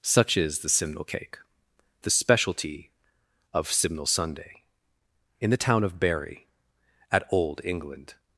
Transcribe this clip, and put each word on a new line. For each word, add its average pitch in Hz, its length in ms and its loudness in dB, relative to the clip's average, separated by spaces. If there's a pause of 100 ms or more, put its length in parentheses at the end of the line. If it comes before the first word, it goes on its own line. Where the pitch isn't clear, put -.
Such - 340 4
is 78 240 0
the 78 100 -4
Simnel 78 340 -2
cake, - 340 -10 (640)
the - 80 -4
specialty - 800 0 (640)
of 82 180 -2
Simnel 78 360 -2
Sunday, - 560 -4 (760)
in 107 120 2
the 127 60 4
town 113 260 4
of 87 160 -4
Bury, 80 480 -2 (640)
at 95 200 2
Old 82 320 0
England. 73 500 -8 (240)